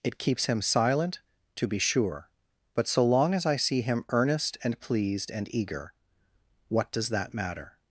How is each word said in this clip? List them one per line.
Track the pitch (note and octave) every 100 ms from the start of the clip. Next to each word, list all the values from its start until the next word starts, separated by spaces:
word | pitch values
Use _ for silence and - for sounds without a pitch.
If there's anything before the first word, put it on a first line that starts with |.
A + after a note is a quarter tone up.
It | B2+ -
keeps | - B2+
him | - A2+
silent, | - A#2+ A#2 C#3+ F3 - _ _ _
to | - A2+
be | G2+
sure; | - C#3 G2+ D2 - _ _ _ _
but | - A2+
so | -
long | A#2+ B2+ D#3
as | F#3+
I | E3
see | C#3 - C3
him | A#2 A#2+ -
earnest, | A#2+ C3 D3+ - -
and | A#2+ A#2
pleased, | - A#2 G2+ G2+ -
and | G#2+ G2+
eager, | A#2+ G2+ C#2+ D2 _ _ _ _ _ _ _ _
what | A2 A2
does | A2+ A2
that | G#2+ F#2+
matter? | G#2+ F#2+ E2+ - _ _